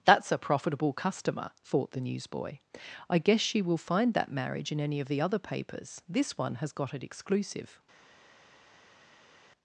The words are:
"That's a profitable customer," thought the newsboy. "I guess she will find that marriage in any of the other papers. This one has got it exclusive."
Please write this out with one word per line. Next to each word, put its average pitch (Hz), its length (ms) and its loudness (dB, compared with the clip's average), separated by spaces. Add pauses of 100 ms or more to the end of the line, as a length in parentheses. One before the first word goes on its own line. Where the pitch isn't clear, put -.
"That's - 260 8
a 156 60 4
profitable 147 560 0
customer," - 580 -4 (120)
thought - 280 0
the 131 100 -6
newsboy. 127 580 -6 (500)
"I 180 80 4
guess 208 240 6
she - 200 0
will 175 160 2
find 202 360 2
that - 180 0
marriage 139 400 -4
in 151 80 -2
any 147 200 -2
of 135 80 -4
the 139 120 0
other 185 200 0
papers. - 680 -8
This 240 300 -2
one 127 180 -2
has 143 160 -4
got 139 220 -4
it 139 100 -8
exclusive." - 760 -4 (1800)